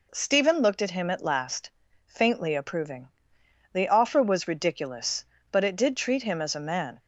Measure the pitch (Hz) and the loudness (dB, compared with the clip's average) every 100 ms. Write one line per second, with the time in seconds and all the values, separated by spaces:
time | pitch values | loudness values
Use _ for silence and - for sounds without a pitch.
0 | _ - - 285 285 330 220 202 202 180 | _ -8 2 4 4 4 2 2 -4 -2
1 | 175 185 160 139 127 - - _ _ _ | -2 -2 -2 -2 -2 -10 -10 _ _ _
2 | _ - 233 233 165 143 135 170 147 127 | _ 0 0 2 -2 -2 -4 -6 -6 -10
3 | 131 _ _ _ _ _ _ 185 190 208 | -16 _ _ _ _ _ _ -2 4 4
4 | 233 302 214 185 - 160 175 - 139 120 | 6 4 4 2 0 -2 -2 -2 -10 -6
5 | - - - _ _ 196 196 185 269 262 | -6 -6 -10 _ _ 0 0 0 0 0
6 | - 262 226 165 156 151 151 180 139 117 | -2 -2 -2 -4 -4 -6 -4 -4 -4 -10